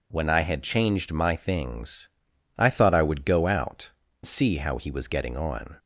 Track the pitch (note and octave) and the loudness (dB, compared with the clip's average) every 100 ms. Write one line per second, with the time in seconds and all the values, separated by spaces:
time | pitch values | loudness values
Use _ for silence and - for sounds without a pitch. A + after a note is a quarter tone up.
0 | _ E2 D#2 D#2+ D2+ D2 - A#2 A2+ G2 | _ -2 2 2 2 -4 -2 0 2 0
1 | - D#2+ E2+ E2 - F2+ B1+ A#1 - - | -2 0 0 0 -2 -4 -4 -8 -6 -6
2 | - _ _ _ _ - A#2+ - G#2 E2+ | -8 _ _ _ _ 0 0 6 6 6
3 | D#2 D2 C#2 F2 E2+ G2 - - - _ | 2 0 2 2 2 0 -4 -10 -20 _
4 | _ _ - - C3 D#2 D2 B1 D#2 C2+ | _ _ -2 2 2 0 -2 -4 -6 -6
5 | C2+ D2 B1+ A#1+ D#2 A#1 - - | -4 -4 -4 -4 -4 -6 -10 -16